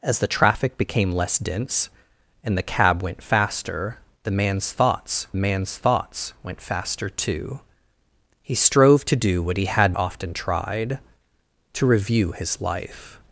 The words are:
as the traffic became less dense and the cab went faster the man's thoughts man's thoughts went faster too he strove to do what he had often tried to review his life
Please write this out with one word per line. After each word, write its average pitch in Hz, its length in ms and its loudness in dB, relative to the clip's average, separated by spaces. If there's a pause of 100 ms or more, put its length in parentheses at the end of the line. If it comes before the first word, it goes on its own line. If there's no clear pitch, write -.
as 127 140 0
the - 100 -2
traffic - 500 0
became 98 360 0
less 87 240 -2
dense - 540 -4 (520)
and 98 140 0
the 92 60 -2
cab 90 400 2
went 87 180 -8
faster 104 800 -2 (240)
the 104 80 -4
man's 98 400 -2
thoughts - 640 -2
man's 95 400 -2
thoughts - 680 -2
went - 160 -10
faster - 500 -8
too 104 520 -6 (840)
he - 120 -6
strove 139 500 6
to - 100 2
do 98 260 2
what 90 160 0
he 98 100 0
had 98 300 2
often 90 340 -4
tried 104 680 -4 (760)
to - 120 2
review 110 460 4
his - 300 -8
life - 580 -8 (120)